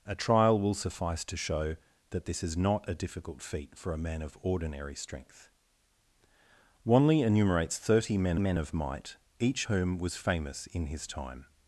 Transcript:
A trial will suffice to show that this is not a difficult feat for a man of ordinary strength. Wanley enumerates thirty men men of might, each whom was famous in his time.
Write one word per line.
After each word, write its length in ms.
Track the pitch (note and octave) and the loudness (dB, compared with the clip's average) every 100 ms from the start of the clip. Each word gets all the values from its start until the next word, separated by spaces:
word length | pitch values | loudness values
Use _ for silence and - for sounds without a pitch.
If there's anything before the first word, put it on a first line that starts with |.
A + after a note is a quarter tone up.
A 100 | - | -8
trial 440 | F#2+ - A2+ A2 G#2+ | -6 4 6 8 6
will 140 | G2+ | 2
suffice 500 | G2+ F#2 - F2 E2 | 0 -4 -4 -4 -4
to 120 | - F2 | -6 -8
show 380 | - D#2 D#2 D#2+ _ _ _ | -2 -2 -2 -6 _ _ _
that 160 | F#2 | -8
this 180 | - E2 | -6 -6
is 140 | F2 E2 | -4 0
not 320 | F#2+ G#2 - | 2 0 -2
a 60 | |
difficult 460 | E2+ F#2 F2+ - D#2 | -6 -6 -8 -12 -14
feat 360 | - D#2+ C#2+ - | -10 -10 -10 -10
for 160 | F#2 | -8
a 40 | D#2+ | -6
man 240 | D#2+ D#2+ | -4 -6
of 160 | D2+ - | -8 -6
ordinary 540 | F#2+ F#2 D#2+ C#2+ C#2+ | -2 -2 -2 -6 -10
strength. 540 | C#2+ - C#2 - - - _ _ _ _ _ _ _ _ _ _ _ _ _ | -12 -12 -14 -14 -20 -20 _ _ _ _ _ _ _ _ _ _ _ _ _
Wanley 380 | A2 B2 D3 D#3 | 4 6 6 4
enumerates 560 | A2+ G#2+ G2+ F2 E2 - | 4 6 6 4 2 -4
thirty 400 | - A2 - G2+ | 2 2 4 0
men 200 | F#2 E2+ | 0 2
men 180 | G2 F2 | 0 0
of 180 | D#2 | -2
might, 420 | E2 C#2+ C#2 - - _ _ | -4 -4 -6 -12 -20 _ _
each 260 | A#2+ C3+ | -2 -2
whom 360 | - G2 F2+ F2+ | 0 0 0 -2
was 180 | F2+ - | -4 -4
famous 500 | - F2 C#2+ - - | -2 -2 -4 -10 -8
in 220 | F2 D2+ | -6 -6
his 200 | D2+ - | -6 -10
time. 380 | E2 C2 B1+ C#2 _ | -10 -10 -14 -18 _